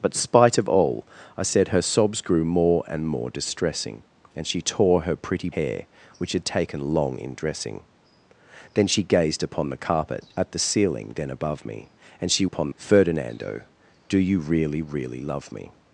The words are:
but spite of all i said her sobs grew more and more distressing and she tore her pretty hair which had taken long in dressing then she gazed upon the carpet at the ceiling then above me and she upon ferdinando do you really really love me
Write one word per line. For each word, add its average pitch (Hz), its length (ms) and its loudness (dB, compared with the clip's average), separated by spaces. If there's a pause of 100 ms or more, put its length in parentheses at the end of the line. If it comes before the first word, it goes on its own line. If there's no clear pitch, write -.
but - 140 -2
spite 120 420 6
of 107 100 0
all 71 400 2 (300)
i 95 60 -4
said 95 260 2
her 92 120 4
sobs 107 400 0
grew 82 220 2
more 85 440 2
and 80 200 -4
more 62 220 -4
distressing 69 760 -6 (320)
and 80 120 -8
she 87 140 -4
tore 90 400 4
her 80 140 -2
pretty 90 340 -4
hair 62 380 -4 (300)
which - 160 -4
had 90 120 0
taken 78 480 -2
long 71 240 0
in 65 160 -10
dressing 57 500 -8 (920)
then 104 120 4
she 95 160 0
gazed 82 400 2
upon 76 260 -4
the 65 80 -8
carpet - 480 -2 (100)
at 92 160 -4
the 85 80 -6
ceiling 64 560 0
then 71 140 -6
above 76 360 -6
me 57 240 -12 (300)
and 90 100 -4
she - 160 0
upon 80 320 -4
ferdinando 65 880 2 (440)
do 98 100 4
you 95 220 2
really 78 420 0
really 64 380 -8
love 71 320 -8
me 50 220 -14 (180)